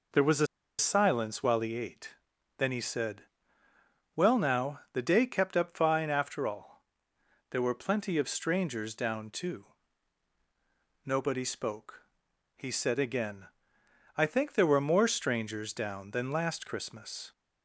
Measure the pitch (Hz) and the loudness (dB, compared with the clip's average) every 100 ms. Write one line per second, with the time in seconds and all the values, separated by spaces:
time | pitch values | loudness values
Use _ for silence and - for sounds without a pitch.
0 | _ 147 143 147 151 _ _ - - 202 | _ 2 4 4 0 _ _ -4 0 4
1 | 202 123 110 - 127 117 113 113 104 - | 4 2 -2 0 2 2 0 -4 -6 -10
2 | - - _ _ _ - 135 123 - 123 | -20 -20 _ _ _ -4 -2 -2 -4 -4
3 | 113 101 _ _ _ _ _ _ _ _ | -4 -6 _ _ _ _ _ _ _ _
4 | _ - 190 254 147 127 135 143 _ 131 | _ 2 4 4 2 2 0 -6 _ -4
5 | 123 185 254 - 185 180 175 - 160 160 | 4 4 4 0 2 2 0 0 2 2
6 | 156 143 143 - 123 104 - - _ _ | 2 -2 -2 -4 -4 -4 -14 -20 _ _
7 | _ _ _ _ _ 127 123 123 - 208 | _ _ _ _ _ -2 0 -2 0 0
8 | 196 160 131 - - 180 180 120 110 107 | 2 0 0 -4 -2 0 0 -4 -6 -2
9 | 120 110 107 - 180 113 - _ _ _ | -2 -2 -8 -8 -6 -8 -12 _ _ _
10 | _ _ _ _ _ _ _ _ _ _ | _ _ _ _ _ _ _ _ _ _
11 | 143 135 135 127 127 - 117 107 - - | -4 -2 0 -2 -4 -4 -6 -6 -14 -20
12 | _ _ _ _ _ _ 131 - 135 120 | _ _ _ _ _ _ -8 -4 -2 0
13 | 131 127 107 101 98 _ _ _ _ _ | 0 -2 -4 -8 -20 _ _ _ _ _
14 | _ - 156 254 294 - 170 143 143 180 | _ -2 0 0 0 2 6 4 6 4
15 | 226 - 143 120 107 107 107 - 107 98 | 4 0 0 -2 -2 -6 -6 -4 -6 -6
16 | 98 123 127 151 165 - - 104 - 110 | -6 -4 -2 -2 -2 -6 -8 -8 -8 -14
17 | 104 - - _ _ _ | -14 -14 -14 _ _ _